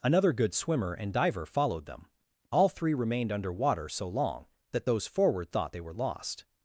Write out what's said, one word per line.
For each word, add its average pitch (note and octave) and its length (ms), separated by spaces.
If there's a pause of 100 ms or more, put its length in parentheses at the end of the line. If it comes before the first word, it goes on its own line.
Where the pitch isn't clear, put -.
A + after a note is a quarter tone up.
Another E3+ 300
good A2 200
swimmer A2 400
and G2 200
diver A2 340
followed F#2+ 400
them. A#1+ 220 (440)
All F3+ 160
three D#3+ 260
remained A#2+ 380
under G2+ 200
water F#2 360
so F#2 200
long, F#2 380 (260)
that B2 140
those A2+ 220
forward A2+ 460
thought E2 220
they F2 80
were E2 120
lost. - 540 (180)